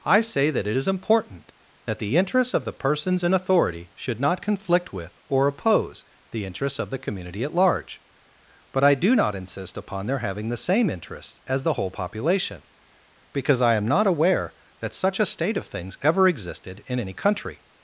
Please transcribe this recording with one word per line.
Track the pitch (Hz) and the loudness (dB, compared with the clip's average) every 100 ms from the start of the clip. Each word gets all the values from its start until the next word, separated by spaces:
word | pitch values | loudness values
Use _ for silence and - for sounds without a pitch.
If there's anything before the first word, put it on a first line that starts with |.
I | 139 190 | 4 2
say | 226 139 147 | 2 0 2
that | 131 101 | 0 0
it | |
is | 113 143 | 0 0
important | 190 - 220 - 85 - _ _ _ | -4 2 2 2 -16 -18 _ _ _
that | - 110 | -6 -4
the | 104 139 | 0 0
interests | 190 254 247 | 2 0 2
of | 156 | 0
the | 113 | -2
persons | - 135 147 185 185 | -2 -2 -2 -2 0
in | 175 | 2
authority | 185 185 185 104 85 87 | 0 2 2 2 -2 -12
should | - - 110 | -10 -6 0
not | 143 180 | 0 0
conflict | - 202 - 175 175 | -2 -4 2 0 0
with | 92 82 _ _ | -8 -8 _ _
or | 135 139 | 2 2
oppose | 139 226 190 85 73 - _ _ | 2 2 2 0 -8 -18 _ _
the | 113 | -6
interests | 95 90 139 - | -6 -4 -4 -2
of | 101 | -4
the | 131 | -4
community | - 98 90 95 | -6 -6 -8 -6
at | 139 | -2
large; | 165 185 95 - - _ _ _ _ _ _ _ | 2 2 2 -4 -18 _ _ _ _ _ _ _
but | 135 | 2
I | 139 | 4
do | 139 180 | 4 4
not | 247 120 | 4 2
insist | 98 90 - 92 - | -2 -8 -8 -8 -10
upon | - 98 104 | -6 -4 -2
their | 135 | -2
having | 117 95 110 | -2 -4 -4
the | 120 | -4
same | - 208 208 | 0 2 2
interests | 92 - 76 - - | -2 -8 -12 -12 -14
as | - 135 | -4 -2
the | 151 | 0
whole | 131 95 | 0 -2
population, | - 90 110 139 196 - 82 _ _ _ _ _ _ _ | -4 -6 -2 0 0 -2 -8 _ _ _ _ _ _ _
because | 139 135 123 | -2 2 4
I | 120 | 6
am | 110 107 | 4 4
not | 156 214 | 2 2
aware | 160 170 139 85 _ _ _ | 2 2 2 -2 _ _ _
that | 113 | -8
such | - 185 190 | -2 -2 0
a | |
state | 202 - 175 190 | -2 0 -2 -2
of | - | -4
things | 95 90 - | -8 -8 0
ever | 147 175 185 | 0 4 2
existed | 143 90 - - 95 - | 2 -6 -8 -10 -14 -4
in | 127 | -4
any | 95 | -4
country. | 92 202 202 92 76 _ _ | 0 0 0 -6 -12 _ _